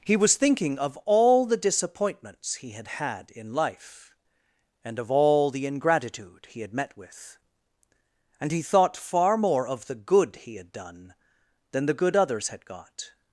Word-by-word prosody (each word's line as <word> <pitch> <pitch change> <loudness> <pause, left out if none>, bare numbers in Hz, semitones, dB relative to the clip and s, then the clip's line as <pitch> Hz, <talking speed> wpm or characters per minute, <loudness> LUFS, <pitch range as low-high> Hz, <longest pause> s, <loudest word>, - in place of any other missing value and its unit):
He 210 +1 +3
was 215 -1 +6
thinking 195 - +1
of 140 +1 -5
all 245 +4 +6
the 230 -1 0
disappointments 195 -1 -3
he 130 -4 -15
had 110 0 -15
had - - -8
in 110 0 -16
life, 155 +2 -6 0.7
and 115 +1 -11
of 120 +1 -8
all 145 +1 +4
the 135 +1 -6
ingratitude 130 - -3
he 115 - -14
had 105 -1 -11
met 140 +2 -6
with. - - -18 1.0
And 150 +2 -4
he 165 -1 -2
thought 185 0 +3
far 185 +4 +1
more 195 -12 0
of 130 -5 -8
the 135 - -9
good 180 - +2
he 115 -2 -16
had 90 -3 -17
done, 90 +1 -17 0.6
than 135 +2 -2
the 155 - +2
good 180 +4 -1
others 195 -2 +1
had - - -17
got. 425 0 -14
150 Hz, 170 wpm, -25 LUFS, 120-195 Hz, 1.0 s, was